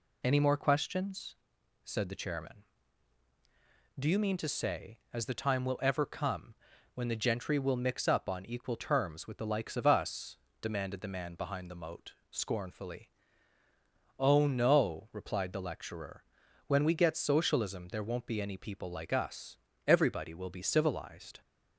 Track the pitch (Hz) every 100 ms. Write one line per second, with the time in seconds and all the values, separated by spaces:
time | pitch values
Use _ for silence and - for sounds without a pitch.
0 | _ _ 127 143 143 143 - 143 - 185
1 | 196 190 - - _ _ _ _ - -
2 | 95 95 95 82 80 107 _ _ _ _
3 | _ _ _ _ _ _ _ _ _ -
4 | 147 196 202 185 151 - 107 82 80 110
5 | _ 120 113 123 143 131 127 127 135 139
6 | 143 - 143 90 120 - _ - _ -
7 | 120 113 120 117 - 147 135 127 127 -
8 | - 123 - 92 95 120 - 117 - 143
9 | 92 78 - 107 107 107 - 127 131 113
10 | 82 - - - _ _ 110 107 98 92
11 | 98 95 87 85 90 95 90 87 82 85
12 | - _ _ - - 110 92 - 92 85
13 | - _ _ _ _ _ _ _ _ _
14 | _ - 135 147 147 127 123 147 101 80
15 | 101 107 - 104 95 98 90 87 - 85
16 | 76 - _ _ _ _ _ 143 151 165
17 | 170 - - 147 160 135 101 92 90 110
18 | 104 120 - 107 101 95 - 98 92 82
19 | 82 131 78 - - - _ _ - 165
20 | 139 87 80 82 92 90 - 156 156 87
21 | - - - - _ _ _